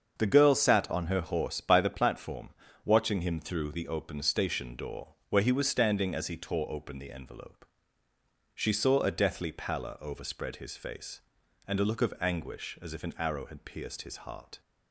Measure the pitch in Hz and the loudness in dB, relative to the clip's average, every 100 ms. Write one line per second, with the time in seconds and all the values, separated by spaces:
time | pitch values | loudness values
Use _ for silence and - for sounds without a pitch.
0 | _ - 107 135 147 135 - 107 - 90 | _ -2 6 8 8 6 6 4 4 -2
1 | 85 95 82 85 71 - - 92 98 - | 0 0 0 -2 -2 -6 6 6 6 2
2 | 120 - - 65 57 - - - - 110 | 0 0 -8 -8 -10 -18 -20 -12 4 4
3 | - 101 87 82 - 87 76 82 71 80 | 4 0 0 -2 -2 -4 -2 -4 -4 -4
4 | - 73 73 - 95 - 62 62 65 53 | -4 -4 0 2 0 -2 -6 -8 -8 -8
5 | - _ _ 104 107 131 139 - 113 101 | -12 _ _ 2 4 2 0 2 2 2
6 | 95 78 - 82 - 85 76 76 - 67 | 0 -2 -4 -8 -2 -2 -2 -4 -6 -10
7 | 69 64 65 58 - - - _ _ _ | -10 -12 -14 -14 -16 -20 -20 _ _ _
8 | _ _ _ _ _ - 113 104 131 139 | _ _ _ _ _ -4 -2 2 2 2
9 | 98 85 98 - 85 - - 76 58 - | 2 2 0 2 -6 -6 -4 -4 -6 -8
10 | 76 71 73 - 67 - 65 - 65 - | -8 -6 -8 -6 -8 -6 -12 -10 -10 -10
11 | - - _ _ _ _ - 98 101 113 | -12 -16 _ _ _ _ -4 0 0 2
12 | 117 - 90 87 65 53 - - 85 78 | 0 0 -2 -2 -6 -10 -12 -12 -10 -8
13 | 87 78 80 73 65 76 - 80 65 - | -8 -4 -2 -2 -6 -12 -12 -10 -10 -10
14 | 69 - - 53 - - _ _ _ | -12 -12 -12 -12 -14 -20 _ _ _